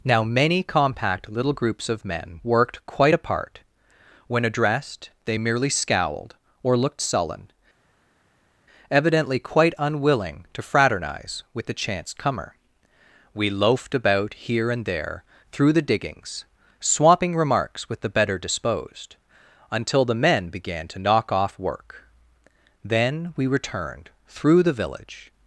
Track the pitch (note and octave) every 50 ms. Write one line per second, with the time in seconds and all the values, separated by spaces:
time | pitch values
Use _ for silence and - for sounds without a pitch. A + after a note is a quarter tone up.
0 | _ C3 A#2+ A2+ A2 A2+ A#2 B2 C#3 D#3+ F3 F#3 F#3 - - D#3+ C#3+ C3+ B2 -
1 | A#2 G2+ F#2 F#2 - - G#2+ A#2 B2+ C#3+ C#3+ - B2 A2+ G#2 - - - A#2 G#2
2 | - G2 E2+ E2 - - F2 E2 - A#2 A#2 A#2 A#2+ - - - _ - - -
3 | C3+ D3 E3+ E3+ - - G2 - - - _ - _ _ _ _ _ _ _ _
4 | _ - - _ _ _ - G2 A#2+ A2+ G#2+ A#2+ A#2 G#2 A2 C3+ - - - _
5 | - - _ _ _ - A2 A2 A2+ A#2 A#2 A#2+ C3+ C#3 - - - - A#2 F#2
6 | F2 D2+ D2 - - - - _ _ _ _ _ - B2+ B2+ A#2+ B2+ C#3+ _ -
7 | - - - G#2 E2+ D#2+ - G1+ - - _ _ _ _ _ _ _ _ _ _
8 | _ _ _ _ _ _ _ _ _ _ _ _ _ _ _ _ _ _ C#3+ C#3+
9 | D3 E3 D#3+ D#3+ D3 A#2+ C3 B2+ - - - D#3 D#3+ E3 D#3+ - D3 D3 D#3 D3
10 | C#3 D3 C#3+ A2+ G2 E2 D2 - - _ - - - - - C#3+ C#3 C3 A2 F2+
11 | D#2+ D2 D2 - - - - - - _ _ A#2+ - - - - - - G2+ E2
12 | - - - - - C#3 C3+ G2 C#2 - _ _ _ _ _ _ _ _ _ _
13 | _ _ _ _ _ _ _ G#2 G#2 G2+ G2+ G2 G2+ A2 C3 B2+ - - - B2+
14 | - G2+ G2+ G2 G2+ G#2+ - - - - A#2 A2+ A2+ A#2 A#2+ A#2+ G#2+ G2+ F2+ D#2+
15 | D#2+ D#2+ D#2+ - _ _ _ _ _ _ - - C#3 D3 D#3 E3 D3 - A2+ G2
16 | - D#2 - - - - - - - _ _ _ _ _ _ _ - - - -
17 | D3+ D#3+ F3+ F3 F3+ F3 E3+ E3 D#3+ C#3 B2 G2+ D2 - _ - - _ A2+ _
18 | - A2 - A2 G#2+ G2+ G2 F2+ - F2 - - - A#2 A2+ - - - - -
19 | - _ - _ _ _ _ _ _ _ _ _ - _ G#2+ A2+ A#2 - - C#3
20 | C3 A#2 A2+ A2+ C3 F3 E3 A2 F2+ E2+ D#2+ F2+ - F#2+ E2+ D#2+ D#2+ E2 - F#2+
21 | F#2+ G2+ G#2+ A2+ A2+ - A2 F#2+ G2 G2 - - F#2+ E2+ - - _ _ - -
22 | _ _ _ _ _ _ _ _ _ _ _ _ _ _ _ _ - G2+ A2+ A2+
23 | A#2 B2+ D3 D#3+ E3+ F3 D#3 - C3+ C3 C3+ C3+ - - - G2 E2 C#2 A#1+ C2+
24 | - - _ _ _ _ - - - D3 E3 F3+ F3 E3+ C#3+ A2+ F2+ C#2+ A#1+ -
25 | - - - - - - _ _ _